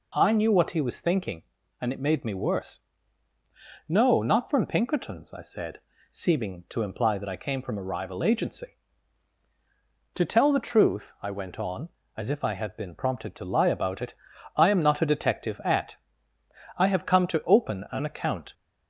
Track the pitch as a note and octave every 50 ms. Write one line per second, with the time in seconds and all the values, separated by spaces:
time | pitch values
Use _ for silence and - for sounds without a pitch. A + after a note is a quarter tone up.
0 | _ _ - D3 D#3+ G3+ A3+ G#3+ G#3+ A3+ G#3+ F3+ E3+ - - E3 C#3 A#2+ - -
1 | - E3+ F#3 F#3+ F3+ - F2+ D#2+ _ _ _ _ _ _ _ _ B2+ A#2+ C3+ -
2 | C3 D3 D#3+ D3+ - A#2 G2 F#2 G2+ D3+ F#3+ C3+ - - - - _ _ _ _
3 | _ _ _ _ _ _ _ _ _ _ _ - - - - - _ - D#3 G3
4 | B3 C4+ F3+ A2 G#2+ A#2+ E3+ A#3+ A#3+ - - B3 E3+ - - E3 A#3+ - D#4 B3+
5 | - - F#2 D#2+ E2+ - - F2 F2 - - G#2 F2 E2 - - _ _ _ _
6 | _ _ - - - F#3+ E3 C3+ A2+ G2 F2+ F2 F2 _ - B2 G#2+ F#2+ F#2+ -
7 | A#2 A2 G#2 G2 G2+ G2 F#2 - - C#3+ C3+ C3 - - A2 G2+ F#2 F#2+ F#2 F2+
8 | F#2+ F#2 F#2 F#2 B2+ F#3+ A#3+ - E3 - - - - - _ _ _ _ _ _
9 | _ _ _ _ _ _ _ _ _ _ _ _ _ _ _ _ _ _ _ _
10 | _ _ _ - F3 - - A3+ C4 D4 C#4 B3+ - - - A3+ F#3 A#2 F#2 G#2
11 | - - - _ - G2+ G2 G2 F#2+ F#2 - - G#2+ F#2 F2+ G2 D3+ F3 _ _
12 | _ _ _ - G2+ A2+ D3 - - A2+ G2+ F#2 G#2+ G2+ - - G2+ F2+ E2+ -
13 | - - C3 - - G#2 - - G#2 F2+ G#2 C3+ F3+ F3 A2+ F2+ G2+ F#2 F#2+ -
14 | B2 - - _ _ - - - - - _ - D#3+ F#3+ G#3 F#3 D3+ D3+ C#3+ -
15 | E3 C#3+ D3+ - - C3 A2+ - - A2+ G#2 - - F#3 D3+ G2+ - - - _
16 | _ _ _ _ _ _ _ _ _ _ _ - - - - - F3+ G3+ G3 F3+
17 | - - F#3 F#3 F#3 F3 - D3+ - - F#3 A#3+ - - G#2 F#2+ - - - C3+
18 | C#3+ D3 - - - D#3+ A#2 E2+ D#2 - - _ _ _ _ _ _